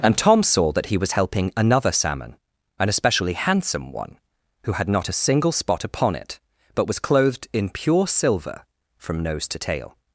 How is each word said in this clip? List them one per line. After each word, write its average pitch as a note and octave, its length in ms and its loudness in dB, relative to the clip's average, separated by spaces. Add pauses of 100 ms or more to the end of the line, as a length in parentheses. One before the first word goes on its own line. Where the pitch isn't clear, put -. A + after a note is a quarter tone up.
And A2 140 4
Tom A3 240 6
saw E2+ 300 2
that - 160 -2
he G2+ 100 -2
was F#2 160 -2
helping F#2+ 460 0
another A2+ 340 4
salmon, C2 460 -4 (420)
an G2 100 0
especially G2 440 0
handsome F2 600 -2
one, G#1 240 -10 (460)
who G#2 100 -2
had F#2 160 -2
not G2 200 0
a F#2 40 -6
single D3 380 2
spot - 320 -2
upon G#2 320 0
it, - 240 -12 (360)
but G2 120 0
was G2+ 140 -4
clothed C3+ 520 2
in G2+ 160 0
pure F3+ 380 0
silver - 560 -2 (340)
from E2 260 -4
nose D#2 260 -4
to - 100 -10
tail. C2+ 400 -6 (180)